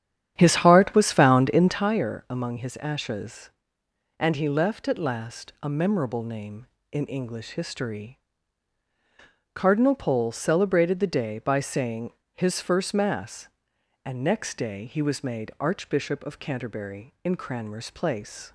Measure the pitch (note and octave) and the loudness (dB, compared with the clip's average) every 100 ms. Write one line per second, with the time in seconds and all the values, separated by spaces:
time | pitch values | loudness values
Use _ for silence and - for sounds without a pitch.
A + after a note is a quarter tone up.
0 | _ _ _ - E3+ - F3 F3 G3 G#3 | _ _ _ 6 6 8 8 8 8 2
1 | - - C3+ B2+ C3 E3 F3+ - G3+ A3 | 4 6 8 8 6 4 4 2 -2 0
2 | A2+ G#2 _ B2 A#2+ A#2 B2 - D3+ D3 | -2 -6 _ -6 -6 -6 -10 -8 -6 -6
3 | - G#2+ G2+ - - _ _ _ _ _ | -6 -6 -8 -14 -20 _ _ _ _ _
4 | _ _ D#3+ C#3+ D3+ C#3+ F3+ A3 - A3 | _ _ -2 0 0 0 0 -2 -4 -2
5 | D3+ A#2 A2+ - - _ D3 D3 F#3 G#3 | -2 -4 -8 -14 -20 _ -6 -2 0 0
6 | B2+ A#2+ A2+ A2 G#2 G#2 B2 _ _ D3 | -2 -4 -6 -8 -10 -14 -18 _ _ -6
7 | C#3+ C#3 A#2+ A#2 - - E3+ - B2 G#2 | -4 -6 -8 -10 -10 -8 -8 -6 -6 -6
8 | G#2+ C3+ _ _ _ _ _ _ _ _ | -12 -18 _ _ _ _ _ _ _ _
9 | _ _ - _ _ - F#3+ G#3 C4 C4 | _ _ -20 _ _ 0 4 6 4 2
10 | - B2+ A#2 - - D#3+ G3 F#3 E3+ F#3 | 0 2 0 -2 0 2 4 4 2 0
11 | G3 D3 A2 G#2+ - C#3 C#3+ D3+ B2 A2+ | 0 -2 -4 -4 0 0 0 -4 -4 -4
12 | A#2 _ _ - F#3 - - F3+ - G3+ | -8 _ _ -2 -2 -2 0 0 0 0
13 | G3+ A2+ G#2 - - _ _ _ _ _ | 0 -2 -6 -16 -20 _ _ _ _ _
14 | - B2+ C#3 A3 - - A#2+ G2+ A#2 D#3 | -10 -2 0 0 -4 -6 -6 -6 -8 -2
15 | D3 C3+ C3 A#2 A2 _ D3 G3 - D3 | -2 -2 -6 -6 -10 _ -2 -2 -2 -4
16 | - C#3+ D3 - - B2+ B2 G#2+ G2+ G2 | -2 -6 -8 -10 -6 -6 -6 -8 -10 -12
17 | A#2+ _ F3 F3+ - B2 G#2+ G#2 - - | -16 _ -4 -4 -4 -6 -6 -10 -12 -4
18 | E3+ A2 G2+ - - | -4 -4 -8 -16 -16